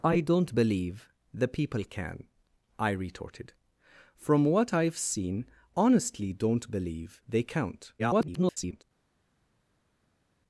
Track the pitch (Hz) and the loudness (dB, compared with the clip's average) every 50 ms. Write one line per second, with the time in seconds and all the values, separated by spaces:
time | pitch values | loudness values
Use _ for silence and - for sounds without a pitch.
0 | - 160 175 175 156 147 170 180 180 - 117 117 117 110 104 92 90 87 92 107 | 2 2 2 2 4 4 4 4 4 2 2 2 4 4 2 0 -2 -4 -6 -10
1 | - _ _ _ _ _ - - 127 120 - - 147 - - 110 95 _ - 98 | -18 _ _ _ _ _ -2 -2 -2 -2 0 -4 -4 -2 -2 -6 -6 _ -8 -8
2 | 87 78 87 85 - _ _ _ _ _ _ _ _ _ _ - 107 107 101 92 | -8 -8 -8 -12 -16 _ _ _ _ _ _ _ _ _ _ -4 -2 -2 -2 -2
3 | 95 87 - - - - - - - - _ _ _ _ _ _ _ _ - - | -4 -8 -8 -12 -14 -14 -12 -16 -16 -16 _ _ _ _ _ _ _ _ -20 -20
4 | - _ _ _ - - 147 147 147 147 165 196 170 - - 165 165 165 165 - | -20 _ _ _ 2 2 4 6 6 4 4 2 2 2 2 0 0 0 -2 -4
5 | - - - 107 95 90 95 101 127 - _ _ _ _ _ 170 202 247 254 196 | -6 -6 -4 -4 -4 -4 -4 -4 -6 -10 _ _ _ _ _ 2 4 6 6 4
6 | - - - - 104 95 90 - 113 110 117 117 - - 101 98 92 87 80 82 | 4 0 -6 -6 -6 -6 -2 0 0 2 2 0 -2 -4 -4 -4 -4 -4 -6 -8
7 | 82 85 - _ _ - 110 113 120 - - 165 123 85 - - - - _ - | -10 -12 -16 _ _ -2 -2 -2 -2 0 -4 -4 -4 -4 -6 -12 -20 -20 _ -2
8 | 117 117 - - - 151 87 151 180 180 - - - - - _ - _ _ _ | 0 2 2 2 0 0 0 0 0 0 0 -2 -8 -8 -8 _ -20 _ _ _
9 | _ _ _ _ _ _ _ _ _ _ _ _ _ _ _ _ _ _ _ _ | _ _ _ _ _ _ _ _ _ _ _ _ _ _ _ _ _ _ _ _
10 | _ _ _ _ _ _ _ _ _ | _ _ _ _ _ _ _ _ _